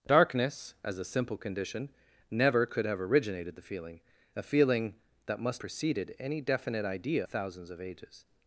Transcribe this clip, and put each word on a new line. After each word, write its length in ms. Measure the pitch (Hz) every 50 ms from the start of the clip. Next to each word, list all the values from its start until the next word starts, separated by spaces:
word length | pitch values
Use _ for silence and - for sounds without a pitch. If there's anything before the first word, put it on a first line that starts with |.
| _
Darkness, 640 | - 139 156 175 - - 123 123 143 - - - - - _ -
as 140 | - 95
a 80 | 92 90
simple 320 | - - 127 123 - 110
condition, 520 | 95 - 107 95 98 95 - - 113 131 139 - _ _ _ _ _ _ _
never 360 | - 113 131 139 123 117 120
could 200 | - - 120 107
have 140 | 107 104 92
originated 560 | 92 92 123 147 120 107 95 90 87 87 82
the 60 | -
feeling, 400 | 80 - 101 90 82 82 85 85 _ _ _ _ _ _ _
a 80 | 110 101
feeling 520 | - - 147 147 127 123 113 113 107 95 - _ _ _ _ _
that 140 | - 107 -
must 240 | 113 123 120 -
preceded 560 | - 92 - - - 160 131 104 90 - - -
any 220 | 127 139 151 156
definite 440 | 131 - 131 123 - 120 117 110 104
idea 400 | 98 95 92 87 135 165 123 92
thousands 460 | - - - 98 98 87 90 87 85
of 120 | 90 85
ages. 440 | 92 92 87 - - - - - _ _ _ _ _